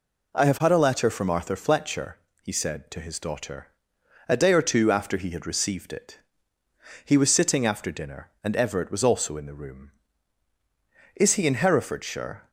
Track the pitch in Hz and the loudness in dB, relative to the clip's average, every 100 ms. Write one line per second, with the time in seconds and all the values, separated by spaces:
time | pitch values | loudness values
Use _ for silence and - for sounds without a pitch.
0 | _ _ _ - 143 135 165 175 143 127 | _ _ _ 2 2 4 4 4 4 2
1 | 117 - 95 85 - 95 - 151 - - | 0 0 -2 -2 -2 -4 0 0 0 -8
2 | 67 - _ _ - - - 73 - 87 | -10 -16 _ _ -8 -6 -4 -6 -12 -14
3 | 80 78 85 76 - 69 - _ _ _ | -12 -10 -8 -8 -10 -14 -16 _ _ _
4 | _ _ - 120 180 175 151 120 110 101 | _ _ -2 2 4 4 4 2 4 2
5 | - 95 90 85 85 - - 92 - - | 0 -4 -4 -8 -6 -4 -4 -6 -8 -14
6 | - - _ _ _ _ _ _ - - | -14 -20 _ _ _ _ _ _ -20 -20
7 | - 143 139 - 170 147 117 104 95 80 | 2 4 4 2 2 2 0 -2 -8 -8
8 | 73 69 - _ 104 104 120 101 80 101 | -12 -12 -18 _ -4 0 0 -2 -4 0
9 | 127 110 - 76 73 71 71 65 67 _ | 2 2 -2 -8 -12 -14 -14 -16 -20 _
10 | _ _ _ _ _ _ _ _ _ _ | _ _ _ _ _ _ _ _ _ _
11 | _ - 208 - 156 127 190 147 - 71 | _ 0 2 2 0 2 4 2 0 -10
12 | - - 62 - _ | -8 -8 -10 -12 _